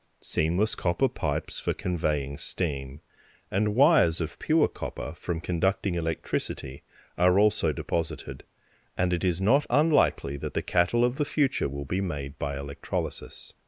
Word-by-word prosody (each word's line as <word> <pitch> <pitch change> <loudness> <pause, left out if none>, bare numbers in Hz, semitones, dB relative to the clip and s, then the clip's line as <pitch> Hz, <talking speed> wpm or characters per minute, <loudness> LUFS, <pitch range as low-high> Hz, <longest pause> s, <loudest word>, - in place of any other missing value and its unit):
Seamless 90 +8 +3
copper 90 +10 +1
pipes 80 0 -3
for - - -1
conveying 75 -6 -2
steam, 70 -5 -1 0.5
and 105 +1 0
wires 135 - +5
of 80 - -5
pure 160 -1 +3
copper - - -6
from 85 -2 -4
conducting 90 +2 0
electricity, 80 -4 -2 0.3
are 90 +1 +4
also 105 -5 +3
deposited, 80 +2 -4 0.5
and 90 0 +1
it 85 - -1
is 90 -1 +1
not 135 +9 +3
unlikely 145 - +2
that - - -6
the - - 0
cattle 90 +7 +2
of 120 +2 +1
the 150 - 0
future 140 - 0
will 70 +1 -6
be 90 +7 -2
made 70 -6 -4
by 70 -1 -3
electrolysis. 70 0 -4
85 Hz, 145 wpm, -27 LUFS, 75-105 Hz, 0.5 s, wires